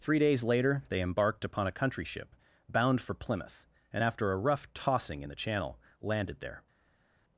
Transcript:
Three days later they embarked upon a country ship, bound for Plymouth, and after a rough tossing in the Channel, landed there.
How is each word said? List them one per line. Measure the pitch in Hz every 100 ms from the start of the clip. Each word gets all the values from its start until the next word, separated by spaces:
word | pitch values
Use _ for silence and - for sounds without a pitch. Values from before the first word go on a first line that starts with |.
Three | - 151
days | 147 135
later | 117 120 131 143 -
they | 95
embarked | 90 90 104 -
upon | 98 - 98
a |
country | - 135 -
ship, | 82 - - - _ _ -
bound | 117 127 127
for | -
Plymouth, | 98 - 101 - - _ _ _
and | 101
after | 117 - 101
a | 95
rough | 123 143 -
tossing | - - 127 - 73
in | 69
the |
Channel, | 69 - 104 71 - _ _
landed | 101 107 101 69
there. | 64 - _ _ _ _ _ _ _